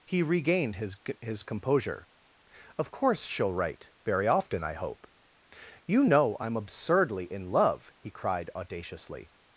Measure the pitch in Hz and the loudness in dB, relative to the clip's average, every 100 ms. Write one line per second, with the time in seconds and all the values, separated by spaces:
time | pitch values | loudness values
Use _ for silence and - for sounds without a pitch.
0 | - 180 156 175 147 180 131 95 107 95 | 0 0 2 2 2 2 0 -2 -6 -6
1 | - - 113 110 - 107 131 143 101 55 | -8 -8 -8 -8 -6 -4 2 2 2 -8
2 | - _ _ _ _ - - - 156 - | -12 _ _ _ _ -20 -12 -6 -6 0
3 | 269 202 - - 101 90 85 - - _ | 2 2 -2 0 0 2 -2 -4 -18 _
4 | - 95 104 175 - 90 78 78 80 - | 0 2 4 2 0 -4 -4 -6 -8 -8
5 | - _ _ _ _ - - - - 220 | -18 _ _ _ _ -20 -20 -16 0 4
6 | 269 147 131 101 110 113 104 - - 180 | 6 6 4 0 -2 -4 -4 -8 2 4
7 | 160 95 87 98 90 127 180 73 - _ | 4 -2 -4 -6 0 4 4 0 -10 _
8 | 110 - 104 90 87 92 92 87 - 87 | -16 -6 -2 -2 -4 -8 -8 -8 -10 -12
9 | - 67 50 _ _ | -12 -14 -14 _ _